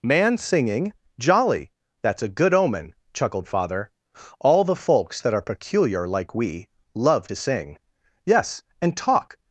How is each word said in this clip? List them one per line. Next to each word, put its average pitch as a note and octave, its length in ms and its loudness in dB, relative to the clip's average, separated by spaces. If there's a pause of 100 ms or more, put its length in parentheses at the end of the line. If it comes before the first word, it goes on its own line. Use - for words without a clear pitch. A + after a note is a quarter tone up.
"Man F#3+ 360 2
singing! C#3+ 540 0 (260)
Jolly! D3+ 520 2 (300)
That's G#2 220 0
a A2+ 40 -4
good E3+ 280 2
omen," A2 400 0 (180)
chuckled G2+ 340 -4
Father. F#2 440 -4 (480)
"All E3+ 240 4
the F3+ 120 0
folks B2 460 0
that A#2 120 0
are G#2 100 0
peculiar G2+ 640 -2
like F#2+ 260 -4
we G2 340 -4 (280)
love B2 340 0
to G2+ 100 -10
sing." E2 440 -6 (460)
"Yes, - 360 0 (200)
and F3 140 0
talk!" - 440 -2 (120)